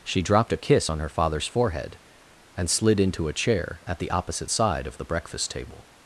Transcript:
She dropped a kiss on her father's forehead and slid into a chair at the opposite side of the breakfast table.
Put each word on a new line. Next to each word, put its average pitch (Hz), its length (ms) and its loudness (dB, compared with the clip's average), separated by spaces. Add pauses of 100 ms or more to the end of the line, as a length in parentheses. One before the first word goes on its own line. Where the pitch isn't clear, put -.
She - 180 0
dropped 104 320 4
a 90 40 -2
kiss - 320 2
on 78 120 -2
her 76 100 -4
father's 78 380 0
forehead 98 520 -4 (560)
and 90 140 -2
slid 107 300 4
into 90 280 2
a 76 60 -2
chair - 520 -2
at 87 140 -4
the - 120 -4
opposite - 400 -2
side 82 380 0
of 69 100 -10
the - 80 -8
breakfast - 460 -4
table. - 360 -12 (180)